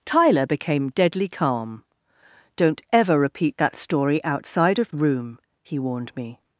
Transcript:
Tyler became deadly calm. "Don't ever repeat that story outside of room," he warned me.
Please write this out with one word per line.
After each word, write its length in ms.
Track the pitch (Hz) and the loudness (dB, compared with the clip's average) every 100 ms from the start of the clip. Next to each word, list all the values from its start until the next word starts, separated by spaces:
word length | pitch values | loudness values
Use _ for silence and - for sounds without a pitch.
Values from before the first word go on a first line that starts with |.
Tyler 400 | - 311 339 165 | 0 2 4 4
became 440 | 135 151 - 147 139 | 0 -2 -2 -2 -2
deadly 380 | - 175 190 190 | 2 2 2 -6
calm. 560 | - 147 120 113 110 _ _ _ _ _ _ _ | -2 -2 0 -6 -12 _ _ _ _ _ _ _
"Don't 260 | - 165 160 _ | 0 0 0 _
ever 260 | 233 190 151 | 2 4 2
repeat 380 | 139 - 151 - | 2 0 -4 0
that 180 | 147 | -2
story 480 | - - 151 139 151 | -2 -4 0 0 0
outside 560 | 160 143 - 180 170 208 | -2 -6 -4 2 2 2
of 140 | 226 | -2
room," 460 | 147 151 131 120 117 _ _ | 0 0 0 -6 -14 _ _
he 160 | - 143 | -8 -6
warned 360 | 131 123 120 | -4 -6 -8
me. 260 | - 117 120 _ | -10 -12 -14 _